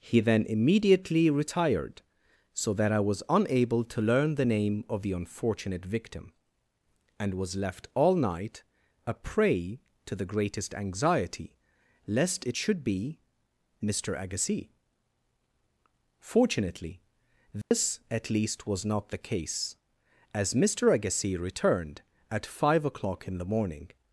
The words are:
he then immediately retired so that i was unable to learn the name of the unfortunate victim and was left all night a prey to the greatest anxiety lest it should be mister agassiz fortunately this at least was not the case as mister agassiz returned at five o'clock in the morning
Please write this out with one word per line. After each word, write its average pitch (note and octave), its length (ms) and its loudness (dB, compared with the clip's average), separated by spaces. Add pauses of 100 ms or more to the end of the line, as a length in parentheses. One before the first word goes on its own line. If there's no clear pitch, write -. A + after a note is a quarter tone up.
he - 180 2
then A2 280 4
immediately E3 800 4
retired D3 720 0 (520)
so - 200 -2
that G#2+ 180 2
i G#2+ 80 4
was G2+ 300 0
unable B2 560 4
to - 160 -4
learn C3+ 340 4
the C#3 120 2
name G#2+ 440 2
of G#2 140 -4
the G2+ 120 -2
unfortunate F2+ 720 -4
victim - 480 -8 (840)
and G2+ 140 -2
was F#2 240 -4
left G2 380 -6
all E3 200 4
night G#2 480 -2 (440)
a A2+ 80 -4
prey A#2+ 680 0 (240)
to - 100 -6
the G2 120 -4
greatest G#2 480 -2
anxiety G2+ 800 -2 (540)
lest C#3 380 0
it A#2+ 100 -4
should F3+ 300 -2
be A2+ 360 -2 (600)
mister G#2 340 -4
agassiz F#2+ 520 -4 (1500)
fortunately F#2 800 0 (540)
this - 460 -2 (100)
at A2+ 200 -4
least G#2+ 360 -2
was G2 180 -2
not G#2 240 -2
the G2+ 100 -8
case - 580 -6 (580)
as G#2 220 0
mister G#3 360 4
agassiz G2 460 0
returned F2 640 -2 (300)
at A2 140 -4
five D#3 380 0
o'clock G2+ 440 -6
in F#2+ 100 -6
the F2 80 -6
morning F#2+ 460 -4 (200)